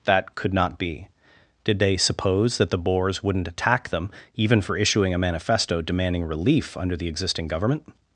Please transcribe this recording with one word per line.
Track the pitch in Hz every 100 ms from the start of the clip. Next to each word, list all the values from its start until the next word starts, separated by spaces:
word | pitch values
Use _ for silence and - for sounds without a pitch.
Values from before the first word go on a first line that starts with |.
That | - 95 -
could | - 101
not | 95 90 82
be. | 90 73 95 _ _ _ _ _
Did | - 101
they | 101 95
suppose | - - 98 92 117 -
that | 101
the | 98
Boers | 90 92 95 95
wouldn't | 98 95 90
attack | - 113 123 -
them | 85 98 - -
even | - 110 113
for | 95 92
issuing | 104 110 95
a | 90
Manifesto | 90 82 - 113 - 85
demanding | 82 90 92 87
relief | 82 78 98 151 -
under | - 92 85
the | 87
existing | 78 92 - 80
government? | 80 107 156 - _ _